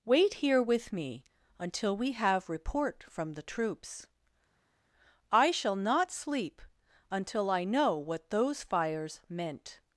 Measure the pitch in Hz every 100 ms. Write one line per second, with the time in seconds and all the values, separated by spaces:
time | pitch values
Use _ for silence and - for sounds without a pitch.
0 | - 277 403 - 285 262 233 233 - 185
1 | 139 120 _ _ _ - 175 - 208 202
2 | 254 233 202 190 - 160 - - 196 -
3 | - - 160 151 - - 226 170 - -
4 | - _ _ _ _ _ _ _ _ _
5 | _ _ _ 214 302 339 220 196 202 285
6 | 370 - - 285 175 - - _ _ _
7 | _ 190 190 220 196 185 180 254 277 156
8 | 147 165 _ 208 262 185 - 180 160 156
9 | 156 - _ 175 170 143 - - _